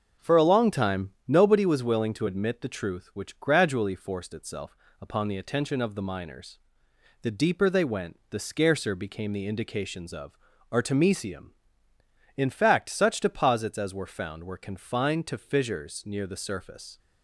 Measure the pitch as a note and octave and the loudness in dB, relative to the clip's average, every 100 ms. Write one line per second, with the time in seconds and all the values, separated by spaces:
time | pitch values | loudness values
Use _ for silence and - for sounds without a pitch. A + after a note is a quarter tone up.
0 | _ _ - E3 D#3+ G3+ A#3 C#3+ G#2+ F#2+ | _ _ 4 6 8 6 4 2 0 0
1 | G2 _ - D3+ G3+ G#3 F#3+ C#3+ A#2+ A2+ | -4 _ 2 6 6 6 4 2 2 2
2 | A2 G#2+ G#2+ F#2+ G#2+ A#2+ C3+ - G#2 F2+ | 0 -2 -2 -2 -4 -4 -8 -4 -4 -4
3 | - G2+ G2 - - D#3 F3+ C3 G2+ F#2 | -10 -12 -12 -8 2 4 4 2 -2 -4
4 | - F#2 - D2+ - D2 D2 _ _ _ | -6 -8 -8 -14 -12 -12 -12 _ _ _
5 | - A2 G#2 F#2+ - C#3+ D3 C3+ A#2 G#2 | -6 -4 -2 -4 -4 -4 -2 -2 -4 -4
6 | G2 F#2 E2+ B1+ - - _ _ _ _ | -6 -6 -10 -14 -18 -20 _ _ _ _
7 | _ _ A#2 G2+ D#3 F3 G3 F#3 D3+ G2+ | _ _ -8 0 0 2 2 2 0 -2
8 | E2+ - _ G#2 - - D#3+ D3+ A2+ F#2 | -6 -14 _ -8 -6 2 4 4 0 -4
9 | G2+ - G#2+ G2+ G2 G#2+ A2 G#2+ F#2+ F#2+ | -6 -6 -4 -4 -4 -4 -4 -6 -6 -10
10 | E2 E2 C#2+ _ _ _ _ A#2+ A#2+ C3+ | -10 -12 -12 _ _ _ _ -2 2 4
11 | F3+ F#3+ G#2 D2+ - _ _ _ _ _ | 4 2 -4 -10 -16 _ _ _ _ _
12 | _ _ _ - C3+ - A3 D3+ - - | _ _ _ -2 -2 4 4 4 2 2
13 | G#3+ - G3+ - C#3+ A#2 G#2+ G#2+ G2+ F#2+ | 2 2 -2 2 2 2 -2 -4 -6 -6
14 | F2+ - E2+ D#2+ F2 F2+ - F#2+ - A#2+ | -10 -8 -8 -8 -12 -12 -10 -12 -4 0
15 | C#3 D#3+ D#3+ B2 - C#3+ A#2 F2 D#2 - | 0 0 -4 -10 -2 -2 0 -6 -8 -12
16 | G#2 G2+ F#2+ F#2 - F#2+ - - - - | -8 -6 -6 -8 -6 -8 -8 -18 -20 -20
17 | _ _ | _ _